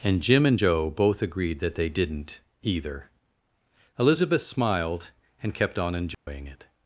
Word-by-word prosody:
And 95 Hz, -3 st, +2 dB
Jim 135 Hz, +4 st, +6 dB
and 130 Hz, -4 st, +5 dB
Joe 80 Hz, -7 st, +2 dB
both 100 Hz, +6 st, +1 dB
agreed 85 Hz, -5 st, -3 dB
that 85 Hz, -, -3 dB
they 80 Hz, -1 st, -1 dB
didn't, 75 Hz, -3 st, -4 dB, 0.2 s
either. 75 Hz, -7 st, -5 dB, 0.9 s
Elizabeth 160 Hz, +5 st, +4 dB
smiled, 85 Hz, -8 st, -2 dB, 0.3 s
and -, -, -4 dB
kept -, -, -1 dB
on 90 Hz, 0 st, -2 dB
enjoying 70 Hz, -5 st, -8 dB
it. 70 Hz, -1 st, -19 dB
85 Hz, 150 wpm, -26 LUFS, 80-105 Hz, 0.9 s, Jim